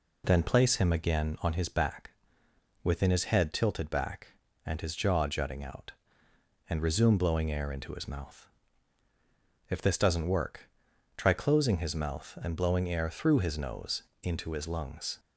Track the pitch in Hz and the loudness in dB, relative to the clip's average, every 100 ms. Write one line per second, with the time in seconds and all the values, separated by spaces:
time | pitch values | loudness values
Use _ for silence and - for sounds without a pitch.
0 | _ _ - 87 82 123 127 - 87 82 | _ _ 2 4 4 4 4 2 2 2
1 | 85 80 78 78 85 82 85 - 73 - | 0 0 0 -2 -2 -2 -2 -2 -2 -4
2 | - _ _ _ _ _ _ _ 90 85 | -20 _ _ _ _ _ _ _ -2 2
3 | 92 90 - 107 80 - 110 - 78 73 | 2 2 2 2 2 0 -2 0 -4 -4
4 | 67 - - _ _ _ - 78 80 - | -4 -8 -16 _ _ _ -8 -6 -6 -2
5 | 104 85 73 76 69 69 67 - - _ | 0 2 0 -2 -4 -6 -10 -12 -18 _
6 | _ _ _ _ _ _ _ 80 80 80 | _ _ _ _ _ _ _ 0 0 4
7 | 117 101 87 80 80 73 71 69 - - | 4 4 4 2 0 -2 -4 -6 -8 -10
8 | - - - - - _ _ _ _ _ | -8 -10 -10 -16 -20 _ _ _ _ _
9 | _ _ _ _ _ _ _ 90 98 - | _ _ _ _ _ _ _ 0 0 4
10 | 98 85 82 92 - - - _ _ _ | 2 2 0 0 -2 -10 -20 _ _ _
11 | _ - 98 87 - 151 135 90 80 78 | _ 0 2 2 2 2 4 0 -2 -4
12 | 73 69 - - 85 82 87 90 90 85 | -4 -6 -12 -8 -6 0 2 2 0 -2
13 | 82 - 160 143 90 76 69 50 50 - | -4 0 2 4 2 -2 -6 -8 -6 -8
14 | _ _ 90 85 - 78 82 82 67 73 | _ _ -4 -4 -4 -6 -4 -4 -6 -8
15 | - - _ | -10 -12 _